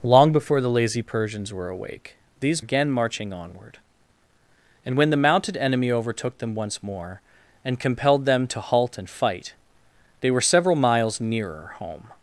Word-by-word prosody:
Long 130 Hz, +5 st, +8 dB
before 150 Hz, -2 st, +2 dB
the 125 Hz, -, -1 dB
lazy 120 Hz, -1 st, 0 dB
Persians 105 Hz, -2 st, -5 dB
were 90 Hz, -2 st, -8 dB
awake, 90 Hz, 0 st, -12 dB, 0.2 s
these 150 Hz, 0 st, -1 dB
again 140 Hz, +3 st, 0 dB
marching 115 Hz, -5 st, -3 dB
onward; 90 Hz, 0 st, -16 dB, 1.1 s
and 125 Hz, -, -4 dB
when 150 Hz, +2 st, +4 dB
the 150 Hz, -, +2 dB
mounted 185 Hz, +9 st, +3 dB
enemy 125 Hz, -2 st, 0 dB
overtook 120 Hz, +1 st, -4 dB
them 115 Hz, -3 st, -6 dB
once 105 Hz, -1 st, -6 dB
more, 95 Hz, -1 st, -11 dB, 0.4 s
and 125 Hz, -1 st, -3 dB
compelled 135 Hz, +2 st, +2 dB
them 130 Hz, -2 st, +2 dB
to -, -, -6 dB
halt 120 Hz, 0 st, 0 dB
and 95 Hz, -3 st, -12 dB
fight, -, -, -4 dB, 0.7 s
they 130 Hz, -, +1 dB
were 125 Hz, 0 st, +1 dB
several 175 Hz, +2 st, +5 dB
miles 115 Hz, -4 st, +2 dB
nearer 110 Hz, -9 st, -6 dB
home. -, -, -13 dB
120 Hz, 160 wpm, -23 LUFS, 110-135 Hz, 1.1 s, Long